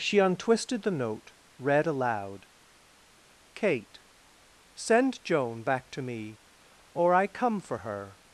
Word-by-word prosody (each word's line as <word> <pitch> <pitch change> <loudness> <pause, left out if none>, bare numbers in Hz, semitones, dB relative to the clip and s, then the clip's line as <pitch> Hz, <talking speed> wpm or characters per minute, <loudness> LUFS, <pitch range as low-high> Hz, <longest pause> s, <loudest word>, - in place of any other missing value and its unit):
She 205 - +2
untwisted 210 +5 +3
the 215 - 0
note, 120 - -5 0.3
read 145 +3 +3
aloud: 115 - -2 1.1
"Kate, - - -1 0.7
send 245 +2 +3
Joan 125 -10 0
back 130 +1 -2
to 145 - -7
me 110 -4 -9 0.5
or 175 +1 +4
I 190 +2 +5
come 225 0 -1
for - - -7
her. 100 -3 -9
140 Hz, 120 wpm, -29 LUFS, -, 1.1 s, I